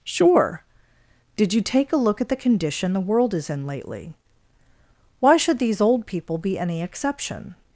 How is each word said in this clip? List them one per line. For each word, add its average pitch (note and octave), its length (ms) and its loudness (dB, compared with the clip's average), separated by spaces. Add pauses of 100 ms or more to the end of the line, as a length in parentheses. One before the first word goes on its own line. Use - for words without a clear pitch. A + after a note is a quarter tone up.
"Sure. F#3+ 600 4 (720)
Did G3 180 2
you A3+ 80 2
take C4+ 300 0
a D#4+ 60 2
look B3+ 240 0
at A#3 80 -2
the C4+ 60 0
condition F#3 580 0
the G3 60 0
world G#3+ 340 0
is D#3+ 160 -4
in C#3+ 160 -6
lately? C#3 500 -10 (1040)
Why C#4+ 180 6
should D#4 220 0
these A3+ 220 0
old A3+ 240 2
people E3 320 -6
be F#3+ 200 -4
any E3+ 240 -4
exception?" - 760 -8 (200)